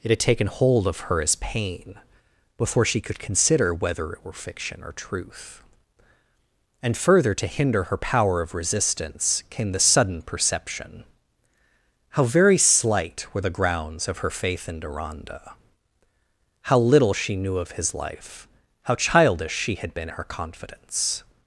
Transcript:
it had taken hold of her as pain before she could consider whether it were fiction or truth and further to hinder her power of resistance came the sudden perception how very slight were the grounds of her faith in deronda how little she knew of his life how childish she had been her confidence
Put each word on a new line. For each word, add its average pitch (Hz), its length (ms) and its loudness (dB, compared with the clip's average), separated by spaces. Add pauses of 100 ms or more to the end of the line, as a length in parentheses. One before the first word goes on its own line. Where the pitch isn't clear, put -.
it 113 60 -4
had 113 100 4
taken 110 280 2
hold 123 400 4
of 85 140 -4
her 85 200 0
as 78 140 0
pain 98 600 -8 (600)
before 117 280 2
she - 160 -2
could - 180 -10
consider 104 540 2
whether 85 400 -4
it - 100 -16
were 95 100 -14
fiction - 500 -12
or - 100 -14
truth - 680 -12 (1200)
and 120 160 -2
further 151 380 4
to - 100 -4
hinder 110 400 0
her 98 120 -4
power 98 440 2
of 82 140 -6
resistance - 960 -2
came 101 220 -4
the 92 60 -4
sudden 95 440 4
perception - 800 -4 (1040)
how 147 140 2
very 175 340 6
slight - 760 2
were 101 100 -4
the 92 120 -2
grounds 82 540 -2
of 92 120 -6
her - 120 -2
faith - 360 -4
in 82 120 -8
deronda 78 760 -10 (1080)
how 131 180 4
little 120 340 6
she - 220 -4
knew 95 220 -2
of 87 160 -6
his 87 200 -4
life - 540 -12 (360)
how - 120 0
childish 95 580 4
she - 220 -4
had 95 180 -10
been 80 180 -8
her - 140 -10
confidence - 1000 -8 (240)